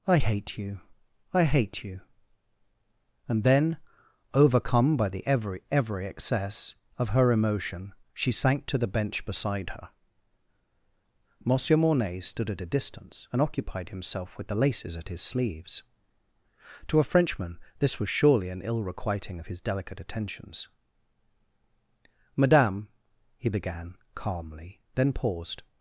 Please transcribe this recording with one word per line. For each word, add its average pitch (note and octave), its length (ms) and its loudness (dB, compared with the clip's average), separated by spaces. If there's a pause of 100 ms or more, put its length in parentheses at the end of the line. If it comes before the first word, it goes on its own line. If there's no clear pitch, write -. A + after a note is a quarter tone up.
I F3+ 100 6
hate A2 420 2
you! G2+ 220 -6 (540)
I - 100 4
hate C3 400 2
you!" F#2+ 180 -10 (1300)
And A2+ 160 0
then, C#3+ 360 4 (540)
overcome B2+ 640 6
by A2 140 0
the F2+ 180 -6
every A2 440 -2
every G#2+ 340 0
excess - 720 -4 (240)
of A2+ 120 -2
her B2 220 6
emotion, G#2 600 0 (200)
she - 180 -2
sank C3+ 360 2
to B2+ 120 -2
the A2 140 0
bench G#2+ 320 -2
beside G2+ 460 -2
her. - 180 -12 (1500)
Monsieur C3+ 340 4
Mornay B2 440 2
stood G#2+ 300 -4
at F#2 100 -6
a E2+ 120 -6
distance - 600 -6
and A#2+ 80 0
occupied - 480 -4
himself F#2 480 -6
with G2+ 120 -10
the G#2+ 120 -2
laces A2+ 360 0
at E2 120 -10
his E2+ 140 -6
sleeves. G2 600 -4 (1040)
To D#3 100 4
a D3 120 2
Frenchman G2 480 0 (200)
this - 200 0
was G#2+ 120 -2
surely A2 400 4
an F#2 100 -8
ill A2+ 220 -2
requiting F#2+ 560 -4
of E2+ 80 -10
his F2+ 160 -10
delicate G2 360 -6
attentions. - 680 -8 (1700)
"Madame," B2+ 540 4 (500)
he A#2+ 100 -2
began, F2 460 -4 (180)
calmly, E2+ 680 -8 (120)
then C3 180 2
paused. F2 500 -4 (180)